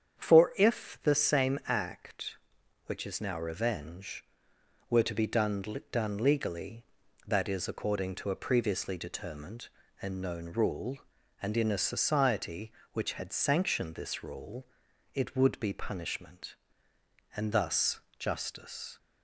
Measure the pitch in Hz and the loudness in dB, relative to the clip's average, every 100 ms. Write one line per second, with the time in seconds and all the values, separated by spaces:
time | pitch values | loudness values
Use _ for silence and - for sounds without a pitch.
0 | _ _ - 160 170 - 214 - - - | _ _ 10 10 10 6 4 4 -14 -2
1 | - 147 - 143 131 139 - 117 90 - | 2 2 2 2 2 0 0 0 -2 -8
2 | - - - - _ _ _ _ - 101 | -18 -14 -14 -14 _ _ _ _ -8 -6
3 | 101 - 104 85 82 87 117 95 76 87 | -6 -6 -6 -4 -4 -2 -2 -2 -6 -12
4 | 98 - _ _ _ _ _ _ _ 117 | -12 -14 _ _ _ _ _ _ _ 2
5 | 113 107 110 113 107 101 98 107 - 120 | 2 0 0 2 2 0 -4 -8 -4 -4
6 | 107 101 127 147 95 85 87 113 _ _ | -2 2 2 2 -2 -6 -8 -12 _ _
7 | _ _ - 104 92 95 101 - 107 101 | _ _ -2 0 0 -2 -4 -4 -2 0
8 | 92 92 98 95 - 123 107 92 - 92 | -2 -4 -4 -4 2 2 2 -2 -4 -6
9 | 87 - 92 73 78 117 - _ _ _ | -6 -8 -8 -8 -10 -12 -14 _ _ _
10 | 98 95 92 85 85 98 104 76 101 135 | -6 -4 -4 -4 -4 2 2 2 -6 -8
11 | - _ _ _ 101 113 110 101 - 98 | -16 _ _ _ -2 0 2 0 -2 -2
12 | - 151 131 107 - 87 110 - - - | 0 4 4 2 -4 -8 -10 -14 -8 -4
13 | - - - - - 151 190 - 82 78 | -4 -6 -8 -2 2 2 2 -2 -4 -6
14 | 76 - 78 71 67 120 - _ _ _ | -8 -6 -8 -8 -8 -10 -12 _ _ _
15 | _ - 123 131 131 - 104 - - 95 | _ -4 -2 4 4 4 -4 -2 -4 -4
16 | 82 - 87 87 - - _ _ _ _ | -4 -8 -10 -16 -18 -18 _ _ _ _
17 | _ _ _ - 107 104 85 - - - | _ _ _ -4 0 0 0 -2 -2 -4
18 | _ _ - 85 - - - - - - | _ _ -4 -2 -6 -12 -14 -14 -14 -16
19 | _ _ | _ _